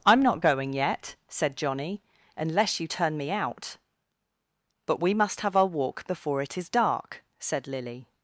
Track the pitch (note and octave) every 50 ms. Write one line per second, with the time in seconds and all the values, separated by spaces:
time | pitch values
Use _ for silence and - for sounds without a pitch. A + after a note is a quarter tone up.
0 | _ G3 A3 C4 C#4 B3 A2+ - - D#3+ C#3 C3+ C3+ C3+ C3+ C#3 C3+ E3 - -
1 | - - - _ _ _ - - D#3+ C#3+ C3+ - D#3 C#3 C3+ C3+ C#3+ E3+ G3+ G#3
2 | _ _ _ _ _ _ _ - D#3+ D#3+ D#3+ F#3+ G#3+ G3+ - - E3 D#3 - -
3 | F3+ D#3 D#3 D3+ C#3 C#3+ F#3 G#3+ E3 B2 - - - - - _ _ _ _ _
4 | _ _ _ _ _ _ _ _ _ _ _ _ _ _ _ _ _ - D3+ C#3+
5 | E3 F3+ G#3 A3 G#3 G3+ - - - G3+ F#3 F#3+ F#3+ F#3+ E3+ D3+ C3 C3 - -
6 | - - F3+ - - D3+ C#3+ C#3 C#3 - - F3+ E3+ - - A#3+ A3 E3 B2+ -
7 | - _ - - _ _ _ _ - - D#3+ C#3 B2+ C#3 C3+ C3 B2 A#2+ A#2+ B2+
8 | B2 _ _ _